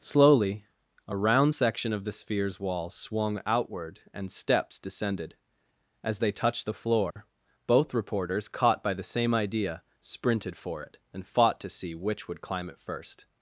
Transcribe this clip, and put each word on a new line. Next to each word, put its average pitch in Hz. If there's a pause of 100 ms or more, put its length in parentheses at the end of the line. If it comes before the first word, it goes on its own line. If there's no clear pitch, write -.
Slowly, 123 (420)
a 95
round 120
section 113
of 101
the 104
sphere's 98
wall 90
swung 107
outward 101 (120)
and 98
steps -
descended. 95 (680)
As 107
they 107
touched -
the 107
floor, 113 (400)
both 127
reporters, 101
caught -
by 101
the 92
same 117
idea, 104 (180)
sprinted 113
for 80
it - (120)
and 95
fought 117
to 95
see 85
which 101
would -
climb 90
it 69
first. - (160)